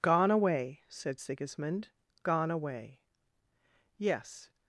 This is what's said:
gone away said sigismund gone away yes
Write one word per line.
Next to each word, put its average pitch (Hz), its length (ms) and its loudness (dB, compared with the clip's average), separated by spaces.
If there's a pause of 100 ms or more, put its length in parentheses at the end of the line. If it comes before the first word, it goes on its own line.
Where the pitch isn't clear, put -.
gone 180 280 6
away 160 560 2
said - 340 -8
sigismund 147 680 -6 (340)
gone 160 260 0
away 131 520 -8 (960)
yes 185 500 -4 (200)